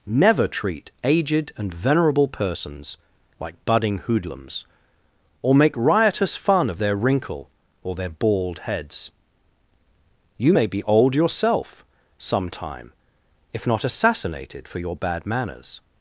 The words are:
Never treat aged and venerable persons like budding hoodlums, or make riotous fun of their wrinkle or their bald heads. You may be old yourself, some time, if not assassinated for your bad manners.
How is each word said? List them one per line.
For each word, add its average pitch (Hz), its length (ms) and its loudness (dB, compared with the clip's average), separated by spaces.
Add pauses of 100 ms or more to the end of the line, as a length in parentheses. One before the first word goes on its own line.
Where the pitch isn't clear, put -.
Never 139 420 4
treat - 440 -6 (120)
aged 151 540 0
and 101 160 -4
venerable 143 540 2
persons 82 720 -6 (420)
like 82 160 -10 (100)
budding 110 340 0
hoodlums, 82 680 -6 (760)
or 131 140 4
make 147 200 4
riotous 180 600 2
fun 180 340 2
of 85 120 -6
their 104 160 0
wrinkle 101 560 -2 (320)
or 92 120 -6
their 90 140 -6
bald 92 500 0
heads. 82 520 -8 (1300)
You 135 160 4
may 143 160 4
be 98 180 -4
old 120 300 4
yourself, 170 680 0 (340)
some 95 300 -2
time, 65 420 -10 (640)
if - 140 -6
not 113 180 2
assassinated 82 840 -2
for 92 100 -10
your 85 180 -4
bad 85 300 -4
manners. 104 540 -8 (200)